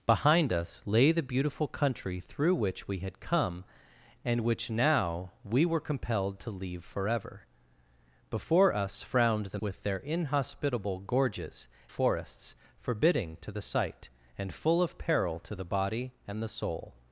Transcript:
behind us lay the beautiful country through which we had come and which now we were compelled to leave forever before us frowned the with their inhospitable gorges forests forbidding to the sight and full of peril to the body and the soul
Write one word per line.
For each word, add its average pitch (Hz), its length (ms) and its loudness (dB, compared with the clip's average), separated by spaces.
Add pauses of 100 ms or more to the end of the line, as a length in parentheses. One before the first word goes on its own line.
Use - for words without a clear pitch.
behind 147 440 6
us 85 340 -2
lay 117 260 6
the 160 120 2
beautiful 139 440 -2
country 107 520 -2
through 165 360 0
which 107 320 -2
we 98 100 -2
had 95 220 -6
come 92 440 0 (640)
and 120 160 2
which 113 280 0
now 107 600 0 (120)
we 120 220 2
were 165 140 0
compelled 101 600 -2
to - 120 -6
leave 90 320 -6
forever 104 600 -4 (880)
before 180 420 4
us 101 300 -2
frowned 113 440 2
the 98 140 -6
with 101 220 -4
their 98 160 0
inhospitable 131 1000 -2
gorges 113 720 -2 (200)
forests - 680 -2 (240)
forbidding 113 640 0
to - 100 -8
the 98 120 -4
sight - 500 -4 (280)
and 98 140 -4
full 170 300 2
of 170 160 -2
peril 98 420 0
to - 160 -8
the 92 80 -6
body 101 480 -2 (140)
and 104 160 -4
the 110 60 -4
soul - 460 -4 (180)